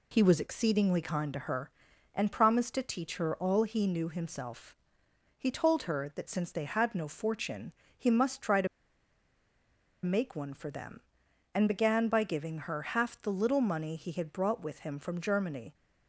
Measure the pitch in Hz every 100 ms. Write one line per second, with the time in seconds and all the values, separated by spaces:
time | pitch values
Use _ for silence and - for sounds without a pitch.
0 | _ 233 190 160 - - 226 208 202 175
1 | - 156 151 135 - 127 143 _ _ _
2 | _ - 208 - 220 233 240 - 254 -
3 | 165 - 160 - 185 196 220 220 202 170
4 | 165 160 170 - 123 117 - _ _ _
5 | _ _ _ _ 262 - 320 320 - 143
6 | 147 - - 185 175 170 143 - 175 185
7 | 151 - 220 220 - 101 123 - _ _
8 | 247 233 262 - - 196 185 _ _ _
9 | _ _ _ _ _ _ _ _ _ _
10 | 180 196 262 156 143 139 151 139 - -
11 | _ _ _ _ _ 196 208 202 220 226
12 | 226 220 214 156 160 160 - 151 151 233
13 | 240 - 214 190 226 277 226 160 156 160
14 | 175 160 160 - 190 226 160 - 156 143
15 | - 175 170 202 185 139 104 _ _ _